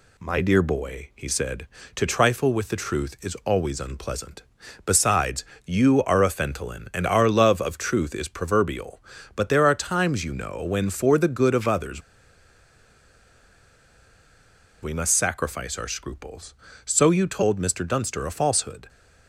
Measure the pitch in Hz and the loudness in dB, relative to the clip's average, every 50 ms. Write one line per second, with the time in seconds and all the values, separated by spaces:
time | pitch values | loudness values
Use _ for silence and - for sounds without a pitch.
0 | _ _ _ _ 82 82 87 85 85 95 98 95 87 80 78 67 67 65 65 65 | _ _ _ _ -8 -2 0 0 2 6 4 4 4 4 -2 -2 -4 -8 -10 -12
1 | - - _ - - 65 - - 69 65 64 62 80 - _ - - - - - | -16 -18 _ -12 -8 -6 -4 -2 -2 -4 -6 -10 -12 -18 _ -20 -20 -16 -4 -4
2 | 101 90 - - 120 120 120 - - 135 120 110 107 - 113 104 - - - 73 | -4 -2 2 4 4 4 4 2 0 0 0 0 -2 -4 -6 -6 -4 -4 -2 -2
3 | 71 69 - _ - 98 - - _ - 104 95 82 73 71 67 67 64 67 65 | -2 -4 -8 _ -10 -10 -10 -6 _ 0 2 2 2 -2 -4 -6 -8 -10 -10 -10
4 | - - 62 - - - - - _ _ _ _ - - - - _ - 92 - | -8 -8 -8 -8 -10 -14 -18 -20 _ _ _ _ -20 -20 -20 -10 _ 0 2 2
5 | - 110 104 85 69 65 65 - - - - - _ - 87 101 123 135 135 135 | 4 4 2 2 0 -2 -6 -8 -10 -12 -20 -20 _ -4 2 4 4 6 6 4
6 | - - 92 95 98 92 - - 80 71 69 - 62 60 58 55 55 - - 87 | 4 4 4 4 4 4 2 -2 -4 -4 -4 -8 -8 -10 -10 -12 -14 -8 -6 -4
7 | 87 - 101 110 113 113 107 110 113 110 101 87 73 78 87 - - - - 107 | -2 2 4 4 4 6 6 6 6 6 6 2 0 -6 -4 -4 -4 -2 0 0
8 | 78 71 - - 65 - _ - - 82 104 107 104 80 67 57 - - - _ | 0 -2 -4 -8 -8 -8 _ -8 -4 0 2 2 2 0 -2 -8 -10 -12 -16 _
9 | _ - - - - - - - 107 - 139 143 151 143 143 - - - 180 180 | _ -20 -20 -20 -20 -12 -6 -6 -2 2 2 4 4 4 2 0 -4 -4 -2 0
10 | 180 175 143 98 85 78 69 65 52 50 50 62 78 85 98 101 98 98 95 - | 0 0 0 -2 -4 -6 -6 -8 -8 -8 -8 -8 -4 -2 -2 0 0 -2 -2 0
11 | 123 131 147 156 170 165 127 117 131 127 127 123 107 113 110 90 76 69 69 73 | 4 4 4 4 4 0 2 2 2 4 4 2 2 0 0 0 -2 -8 -12 -14
12 | - _ _ _ _ _ _ _ _ _ _ _ _ _ _ _ _ _ _ _ | -18 _ _ _ _ _ _ _ _ _ _ _ _ _ _ _ _ _ _ _
13 | _ _ _ _ _ _ _ _ _ _ _ _ _ _ _ _ _ _ _ _ | _ _ _ _ _ _ _ _ _ _ _ _ _ _ _ _ _ _ _ _
14 | _ _ _ _ _ _ _ _ _ _ _ _ _ _ _ _ - 76 78 82 | _ _ _ _ _ _ _ _ _ _ _ _ _ _ _ _ -10 -6 -4 -4
15 | 85 82 - - - 90 82 - - - - - 62 62 - - 57 - - - | -2 0 0 2 0 0 -2 -2 -4 -4 -4 -8 -8 -8 -8 -10 -8 -8 -8 -8
16 | - 60 64 - - 78 90 85 - - _ _ - - - - _ - - - | -8 -12 -12 -12 -14 -16 -16 -16 -18 -20 _ _ -20 -20 -20 -18 _ -2 2 4
17 | 143 160 175 180 190 170 - - 113 107 104 98 90 - - - 92 87 120 135 | 4 6 6 4 0 0 0 0 2 2 2 2 -2 -2 -2 -4 -2 -2 -2 -2
18 | 120 - - 69 67 85 - - 147 147 123 - - - - - - - _ _ | -2 -4 -6 -6 -6 -8 -4 0 0 0 2 0 -2 -4 -14 -16 -20 -20 _ _
19 | _ _ _ _ _ | _ _ _ _ _